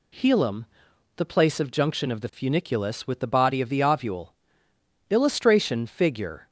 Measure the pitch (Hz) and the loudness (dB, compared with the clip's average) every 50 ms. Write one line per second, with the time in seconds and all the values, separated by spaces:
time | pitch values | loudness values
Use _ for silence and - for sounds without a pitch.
0 | _ _ _ - - 262 269 208 139 107 98 110 117 _ _ _ _ _ _ _ | _ _ _ -2 2 2 4 4 2 0 -2 -6 -10 _ _ _ _ _ _ _
1 | _ _ _ - 170 - - 185 160 160 - - 151 131 - 156 143 156 - - | _ _ _ -8 -8 -2 4 4 4 4 4 -2 -6 -2 0 0 0 0 0 -4
2 | 151 135 117 110 117 110 _ - 135 131 143 - - - 127 110 98 104 113 - | -4 -4 -4 -6 -6 -10 _ -6 -4 -2 -2 -2 -2 -2 -2 -2 -2 -4 -6 -6
3 | - - 127 _ 131 117 123 131 131 131 135 131 127 113 139 139 139 143 151 143 | -6 -8 -6 _ -4 0 2 2 2 2 2 -2 -4 -2 -2 0 2 2 2 0
4 | 127 110 92 90 85 - _ _ _ _ _ _ _ _ _ _ _ _ _ _ | -2 -6 -6 -6 -10 -16 _ _ _ _ _ _ _ _ _ _ _ _ _ _
5 | _ _ 196 233 277 294 - - - 233 214 214 - - 127 117 117 113 - - | _ _ 0 2 2 0 -2 2 4 4 4 4 2 0 -4 -4 -4 -6 -2 0
6 | 185 160 123 107 101 82 78 - - _ | 0 0 0 -4 -8 -8 -10 -14 -18 _